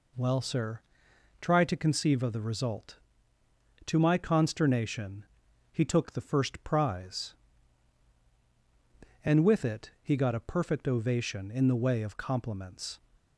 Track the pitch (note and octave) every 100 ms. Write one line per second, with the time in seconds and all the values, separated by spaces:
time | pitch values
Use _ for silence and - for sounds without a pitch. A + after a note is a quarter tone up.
0 | _ B2 B2 C3 - C3 A2 A2+ _ _
1 | _ _ _ _ - F3 F3 D#3 D#3 C#3+
2 | D#3 C3+ B2 A2 A2 A2 B2 G#2 - -
3 | _ _ _ _ _ _ _ _ - D#3+
4 | D#3+ F3 - D#3+ D#3+ - D3+ B2 A2 -
5 | G2+ G2 - _ _ _ _ - D#3+ E3+
6 | - - - D3 C3 - - D3+ C#3+ F#2
7 | F#2 - - _ _ _ _ _ _ _
8 | _ _ _ _ _ _ _ _ _ _
9 | - _ D3+ D3+ F3 A3+ A#2+ G#2+ - _
10 | - C#3 C3 A#2 - F3 D#3+ D3+ C#3+ B2
11 | A2+ A#2+ A#2 G2+ G2 B2+ C3 A#2+ B2+ A#2+
12 | G#2+ - - C3 A#2+ G2 F#2 G#2+ - -
13 | _ _ _